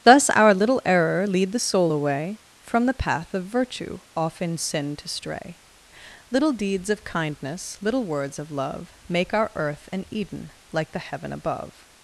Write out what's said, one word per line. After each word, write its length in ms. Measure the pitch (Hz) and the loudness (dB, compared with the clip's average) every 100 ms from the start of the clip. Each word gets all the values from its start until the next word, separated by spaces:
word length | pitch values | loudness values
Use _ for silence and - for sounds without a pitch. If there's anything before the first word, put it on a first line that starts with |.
Thus 280 | 233 277 - | 10 10 8
our 220 | - 214 | 6 6
little 280 | 190 220 262 | 6 2 2
error 440 | - 180 160 165 | 4 4 4 0
Lead 260 | 202 185 190 | 0 0 0
the 80 | 233 | -2
soul 340 | - 190 175 | 0 2 2
away 480 | 151 143 139 165 214 - - | 2 0 -2 -4 -10 -16 -20
From 220 | - 233 | -2 0
the 80 | 247 | 2
path 400 | 262 - 131 170 | 0 -2 -2 -4
of 140 | 190 185 | -8 -2
virtue, 540 | 240 254 - - - - | -2 -2 -6 -10 -10 -8
Off 280 | - 160 - | -4 -4 -4
in 160 | 175 165 | -6 -4
sin 360 | - 156 143 147 | -4 -4 -4 -8
to 120 | - | -10
stray. 480 | - 156 151 - 165 - - - - - - - | -10 -8 -10 -12 -18 -20 -20 -20 -20 -20 -20 -2
Little 220 | 262 311 | 0 0
deeds 380 | 233 202 190 185 | 0 -4 -4 -2
of 140 | 208 | -4
kindness, 760 | - 170 156 147 135 175 - - | -4 -4 -4 -6 -10 -10 -12 -6
Little 240 | 202 262 | -2 -2
words 340 | 208 147 139 143 | -2 -4 -4 -8
of 120 | 151 | -8
love, 380 | 143 135 - 175 - - | -6 -6 -8 -14 -20 -4
Make 240 | 175 180 | -2 0
our 180 | 214 220 | 0 -2
earth 340 | - 151 147 - | -2 -4 -6 -8
an 120 | 190 - | -8 -6
Eden, 400 | 214 190 143 160 - - | -8 -6 -10 -14 -18 -6
Like 180 | 160 156 | -6 -4
the 80 | - | -8
heaven 340 | - 139 143 | -8 -10 -8
above. 520 | 143 160 135 - - - - | -8 -6 -6 -10 -16 -20 -20